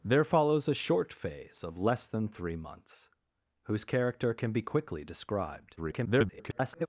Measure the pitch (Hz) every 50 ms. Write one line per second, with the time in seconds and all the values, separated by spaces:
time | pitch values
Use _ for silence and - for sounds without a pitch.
0 | - 101 123 147 156 - - 160 151 147 151 151 143 156 139 - - - 170 156
1 | - - - - - 87 73 69 - - - - - 85 82 87 92 110 123 120
2 | - - - 110 110 107 - - 87 85 82 82 80 - - - _ - - -
3 | - _ _ _ _ _ _ _ _ _ _ _ _ - 104 104 - - - 127
4 | 123 123 120 - 127 120 113 - - 113 110 117 110 - - 147 - - - 76
5 | 76 78 82 - - - 107 101 90 78 71 - - - - - 80 78 - -
6 | 120 92 110 123 117 92 - - - - - - 131 - - - -